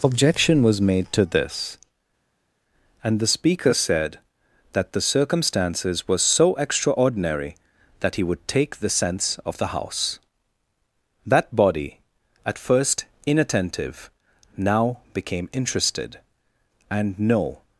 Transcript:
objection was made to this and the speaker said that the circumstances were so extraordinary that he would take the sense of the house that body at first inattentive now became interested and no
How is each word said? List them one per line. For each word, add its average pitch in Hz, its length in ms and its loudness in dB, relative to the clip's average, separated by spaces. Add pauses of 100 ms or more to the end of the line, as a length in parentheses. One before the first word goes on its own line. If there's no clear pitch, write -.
objection 139 600 4
was 107 180 4
made 95 300 2
to 101 140 4
this - 520 -4 (1200)
and 107 200 0
the 110 120 0
speaker 160 400 2
said 78 460 -2 (540)
that 95 180 -2
the 98 80 -2
circumstances 95 1080 -2
were 92 80 2
so - 380 2
extraordinary 117 1000 -2 (460)
that 92 140 -2
he 98 80 0
would 85 240 -2
take 139 300 -2
the 101 120 -4
sense - 560 -2
of - 160 -6
the 92 100 -4 (100)
house - 400 -6 (1080)
that 123 300 2
body 82 440 2 (460)
at 113 140 -6
first - 460 0 (200)
inattentive 95 840 -2 (440)
now 110 440 0 (160)
became 90 360 -6
interested 101 680 -4 (720)
and 101 260 -2
no 104 440 0 (180)